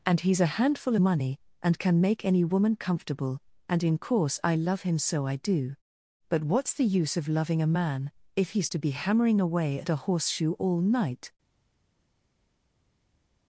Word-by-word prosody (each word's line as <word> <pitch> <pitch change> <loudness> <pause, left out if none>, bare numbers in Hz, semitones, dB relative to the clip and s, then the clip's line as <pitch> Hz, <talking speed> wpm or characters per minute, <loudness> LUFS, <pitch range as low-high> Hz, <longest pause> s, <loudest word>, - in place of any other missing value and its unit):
And 180 -2 +3
he's 185 +1 +2
a 165 -4 +2
handful 260 0 +1
money, 155 -9 +2 0.2
and 170 -1 +2
can 180 -3 +3
make 205 +5 +1
any 185 -2 +3
woman 195 +6 +2
comfortable; 145 -8 -4 0.3
and 175 -1 0
in 160 -1 +2
course 165 - 0
I 170 -1 +2
love 180 +4 -1
him 175 -4 0
so 150 -1 0
I 135 0 -2
do. 140 -4 -2 0.5
But 165 -2 0
what's 220 - 0
the 270 - 0
use 180 -8 +1
of 160 -3 -3
loving 160 +1 0
a 155 - +1
man, 155 -5 -1 0.2
if 195 -2 -1
he's 200 -6 0
to 170 - -3
be 150 0 -2
hammering 210 - +2
away 165 -6 0
at - - -5
a 165 - +1
horseshoe 165 -1 0
all 180 -1 -1
night?" 190 - -1
170 Hz, 170 wpm, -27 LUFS, 155-190 Hz, 0.5 s, And